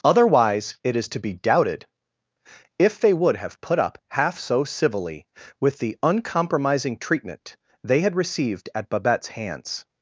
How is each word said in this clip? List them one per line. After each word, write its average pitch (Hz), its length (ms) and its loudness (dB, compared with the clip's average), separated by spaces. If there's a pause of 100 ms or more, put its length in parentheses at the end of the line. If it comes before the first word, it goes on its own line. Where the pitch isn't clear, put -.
Otherwise 139 800 4
it 123 120 0
is 117 140 -2
to - 100 -8
be 101 140 -6
doubted 110 520 2 (920)
if 208 240 2
they 208 120 6
would 160 220 2
have 95 260 -10
put 170 180 0
up 92 200 -2 (120)
half 156 280 -2
so 135 240 0
civilly 98 640 -4 (340)
with 139 200 0
the 113 240 -4
uncompromising 147 920 0
treatment - 580 -6 (280)
they 131 160 2
had 180 160 0
received 147 580 -4
at 110 160 -8
Babette's 110 380 0
hands. 90 580 -10 (160)